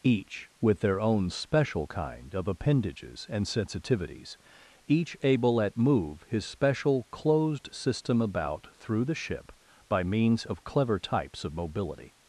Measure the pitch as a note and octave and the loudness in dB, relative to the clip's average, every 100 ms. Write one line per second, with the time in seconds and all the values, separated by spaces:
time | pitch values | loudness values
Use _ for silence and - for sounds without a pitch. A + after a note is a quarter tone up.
0 | C3 G#2+ - - - _ A2 G2+ G#2 F#2+ | 4 2 -2 -16 -16 _ 2 4 2 2
1 | A2 A2 F2+ - - D#3 C#3+ - D2 F#2+ | 2 2 0 -4 0 0 2 -2 -4 -6
2 | D2 B1 C2 F#2+ F#2 F#2 C#3 C#3 F#2+ - | -6 -8 -8 -4 -4 0 2 2 2 -8
3 | A#1+ A#1+ - G#2+ G2 A#2 F#2 - - A#2 | -16 -16 -6 -4 -2 -2 -4 -8 -2 -2
4 | E2+ C2 C2 - - - - - - D3+ | -2 -10 -18 -20 -20 -20 -20 -20 0 0
5 | E3+ - C#3 C3 A#2+ A#2 G2+ - B2 C3 | 0 -2 2 4 4 4 2 2 4 4
6 | D#2 D2+ - A2 - - C#3 C3+ D3 C3 | 2 -8 -4 -4 -4 0 0 2 2 0
7 | - - D#3 D#3 D#3 C#3+ - - C3+ A#2 | -2 -4 2 2 2 -4 -10 -4 -2 -2
8 | - A#2 A2+ F2+ D2 D#2 - _ - A2 | 0 2 2 -2 -4 -6 -10 _ -2 -2
9 | B2+ D#3+ - D2+ - - _ - _ G2 | 0 -4 -4 -8 -8 -20 _ -20 _ 0
10 | F2+ G#2+ A2+ A2+ - G2 - D3 B2+ G2 | 2 2 4 2 0 -10 -2 0 2 0
11 | - A2+ C#2+ - E2+ D#2 E2+ F2 F2+ - | 0 -4 -4 -8 -8 -6 -6 -4 -6 -8
12 | B1 _ | -16 _